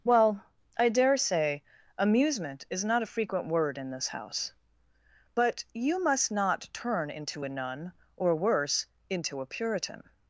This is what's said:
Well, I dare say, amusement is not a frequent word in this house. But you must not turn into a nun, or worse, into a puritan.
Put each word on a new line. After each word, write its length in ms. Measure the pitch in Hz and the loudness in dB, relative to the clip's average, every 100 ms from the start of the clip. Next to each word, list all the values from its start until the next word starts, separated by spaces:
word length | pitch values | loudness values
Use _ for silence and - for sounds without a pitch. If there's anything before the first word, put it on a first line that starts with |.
Well, 400 | 240 240 220 202 - _ _ - | 6 6 6 4 -10 _ _ 0
I 120 | 240 | 2
dare 280 | 226 262 269 | 4 4 4
say, 460 | - 175 151 147 _ - _ - | 2 2 2 -2 _ -20 _ 0
amusement 680 | 202 226 294 262 151 135 - | 4 4 4 0 -6 -8 -8
is 140 | 185 | -6
not 200 | 214 233 | -2 -2
a 20 | |
frequent 440 | 220 - 214 185 - | -2 -4 -2 -4 0
word 300 | 165 151 135 | 0 0 -2
in 120 | 131 | -8
this 180 | 131 - | -6 -8
house. 460 | 127 107 - - _ _ _ _ _ _ _ _ | -8 -8 -8 -10 _ _ _ _ _ _ _ _
But 300 | - 240 - - | 0 0 0 -12
you 280 | 226 262 370 | -4 -2 0
must 300 | 349 269 - | 2 0 0
not 380 | 208 196 - - | 0 0 0 -6
turn 380 | - 233 202 147 | -8 -2 -2 -2
into 380 | 151 147 151 | -6 -8 -8
a 40 | 139 | -6
nun, 440 | 135 127 131 175 - _ - | -6 -6 -8 -10 -14 _ -2
or 200 | 180 160 | 0 2
worse, 500 | 202 175 143 - - _ _ | 2 2 0 -4 -6 _ _
into 320 | 185 151 139 | -6 -6 -8
a 60 | 131 | -8
puritan. 580 | - 226 208 - - - _ | -6 -4 -4 -6 -12 -20 _